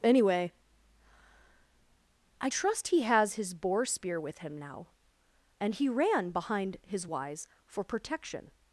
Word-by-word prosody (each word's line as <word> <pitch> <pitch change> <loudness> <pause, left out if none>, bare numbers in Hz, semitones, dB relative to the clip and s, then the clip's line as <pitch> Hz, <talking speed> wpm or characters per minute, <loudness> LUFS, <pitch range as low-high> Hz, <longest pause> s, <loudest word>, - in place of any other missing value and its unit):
Anyway 195 -8 +6 1.9
I 265 - +1
trust 390 +11 +1
he 345 -4 +5
has 220 -3 +5
his 210 -5 -4
boar 190 +8 +1
spear 180 -8 -1
with 150 0 -8
him 155 -4 -10
now!" 145 -2 -13 0.7
And 205 +2 -1
he 280 +3 +1
ran 265 - +3
behind 190 +1 -2
his 190 -2 -4
wise 150 -2 -6 0.2
for 205 - -5
protection. 245 - -6
200 Hz, 130 wpm, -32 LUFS, 175-240 Hz, 1.9 s, Anyway